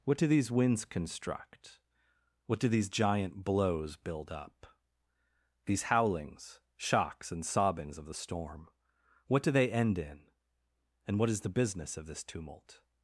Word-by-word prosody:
What 140 +1 +2
do 165 - +4
these 145 -6 +4
winds 120 -2 +3
construct? 85 -6 -8 0.7
What - - -1
do 130 - +3
these 110 -4 +2
giant 100 -3 +1
blows 90 -6 0
build 80 -4 -9
up? - - -12 1.0
These 100 -1 +1
howlings, 105 - 0
shocks, - - 0
and 80 -2 -6
sobbings 85 -7 +1
of 80 - -13
the 80 - -12
storm, 80 -1 -8 0.6
what 135 +2 +3
do 160 - +3
they 130 -3 +5
end 115 -4 +2
in? 75 -3 -10 0.8
and 100 - +1
what 115 +1 +4
is 110 -3 0
the - - -5
business 95 -9 -1
of 80 - -11
this 75 -2 -9
tumult? 80 -4 -14
95 Hz, 150 wpm, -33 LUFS, 80-115 Hz, 1.0 s, they